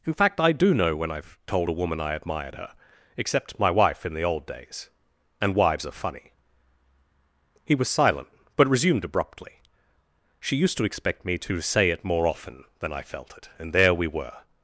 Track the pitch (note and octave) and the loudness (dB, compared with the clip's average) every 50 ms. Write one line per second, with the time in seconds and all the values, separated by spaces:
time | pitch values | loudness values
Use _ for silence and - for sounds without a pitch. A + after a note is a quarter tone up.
0 | _ E3 D#3+ - G3+ G3 - - D#3+ E3 D#3+ B2+ F3 G3+ E3 A2+ F2 E2 D#2+ D2+ | _ -6 0 0 0 0 2 2 2 2 4 4 4 4 6 4 2 2 2 0
1 | E2 D#2+ D#2 D2+ - - - _ _ - G2+ F#2 F2 E2+ D#2+ E2+ F2+ E2+ D#2+ D#2+ | -4 -4 -6 -8 -10 -12 -20 _ _ -2 -2 0 0 0 0 0 -2 -2 -2 -4
2 | D#2 D2+ D2+ D#2 - E2 D#2 D#2 C#2+ C2+ - - - - - _ _ _ _ _ | -4 -4 -4 -6 -6 -6 -6 -6 -6 -10 -12 -12 -14 -14 -16 _ _ _ _ _
3 | _ _ _ - A#2 - - C3+ - - - - G#2 F#2 F2 G#2 G#2 E2 - - | _ _ _ -8 -6 -2 -2 -2 -4 -4 -4 0 0 2 4 4 4 4 2 -2
4 | - F2 D#2 D#2 E2 F2 E2 D2+ C#2 - B1+ B1+ B1+ _ - - - _ _ _ | -8 -6 -4 -2 -2 -2 -2 -4 -6 -10 -14 -14 -14 _ -16 -16 -16 _ _ _
5 | _ _ _ _ _ _ _ _ G#2 G2+ F#2+ G2+ F#2+ E2+ D#2 D2+ - C#2+ - - | _ _ _ _ _ _ _ _ -2 0 2 4 2 2 2 -2 -6 -10 -10 -8
6 | - F2+ C#2 C2 _ - _ _ _ _ _ _ _ _ _ _ _ _ _ _ | -8 -8 -8 -10 _ -20 _ _ _ _ _ _ _ _ _ _ _ _ _ _
7 | _ _ _ _ _ _ _ _ _ _ _ _ _ - D3+ C3 B2+ - - - | _ _ _ _ _ _ _ _ _ _ _ _ _ 0 0 0 2 -2 2 2
8 | D3 A#2 D#2+ C#2 C2 _ _ _ _ _ _ - C#3+ C#3 C3+ B2 C3 F#3 D3+ G#2 | 4 4 2 0 -6 _ _ _ _ _ _ 4 4 4 4 2 4 2 2 2
9 | - - - F#2 D#2+ _ - - - - _ _ _ _ _ _ _ _ _ _ | -2 -2 -2 -2 -2 _ -10 -20 -20 -20 _ _ _ _ _ _ _ _ _ _
10 | _ _ _ _ _ _ _ _ - - C#3 C3+ F3+ F3+ - - A#2 G2+ - - | _ _ _ _ _ _ _ _ -4 -4 0 0 0 0 0 0 -2 -2 -2 -4
11 | _ F#2 E2+ _ - F2+ F2+ E2+ - - G2 E2+ - - - A2+ G2 F2+ E2+ - | _ -4 -4 _ -4 -4 -4 -4 -4 -4 -4 -4 -4 0 2 2 4 2 2 -2
12 | - F#2 E2+ E2+ E2 E2 D2+ - - - B1 C2+ C2+ _ _ _ - D#2 D2 C#2+ | -2 -2 0 2 2 0 0 -2 -12 -16 -18 -18 -20 _ _ _ -8 -6 -6 -8
13 | - - - C#2+ B1+ _ - - - - - - E2 E2 D#2+ F#2 F#2+ F#2 F2 E2+ | -8 -10 -12 -12 -12 _ -20 -20 -20 -20 -16 -12 -10 0 4 4 6 6 4 4
14 | F2 D#2+ D2 D#2 C2+ A1+ - - _ _ _ _ | 0 -2 -2 -6 -8 -8 -14 -18 _ _ _ _